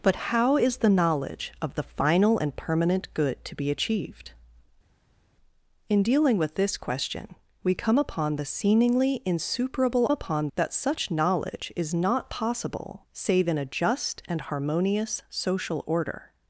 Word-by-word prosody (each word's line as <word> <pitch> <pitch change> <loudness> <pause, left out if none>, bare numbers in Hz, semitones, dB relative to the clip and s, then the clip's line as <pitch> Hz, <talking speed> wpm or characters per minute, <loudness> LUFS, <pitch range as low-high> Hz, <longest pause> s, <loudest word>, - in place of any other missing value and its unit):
But 190 -2 +4
how 240 +5 +2
is 255 -2 +2
the 220 - +4
knowledge 165 -7 +1
of - - -5
the - - -2
final 190 +10 +3
and 145 -3 -2
permanent 170 +4 0
good 145 -5 -1
to - - -9
be 145 0 -3
achieved? 145 - -3 1.6
In 205 -1 +4
dealing 255 +1 +4
with 155 -2 -2
this 195 0 +1
question 135 +7 -5 0.3
we 185 0 +3
come 225 +6 +2
upon 155 - -1
the 145 0 -5
seemingly 240 - +3
insuperable 245 - +1
upon 155 - -1
that - - -1
such 280 -2 -1
knowledge 170 +1 -1
is 170 -1 -3
not 190 +10 0
possible 235 +1 -5
save 185 -3 +1
in 165 -2 +1
a 140 - -2
just 175 - -1
and 170 -3 -3
harmonious 185 +10 -1
social 185 -4 -2
order. 165 -1 -3
185 Hz, 145 wpm, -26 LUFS, 155-230 Hz, 1.6 s, But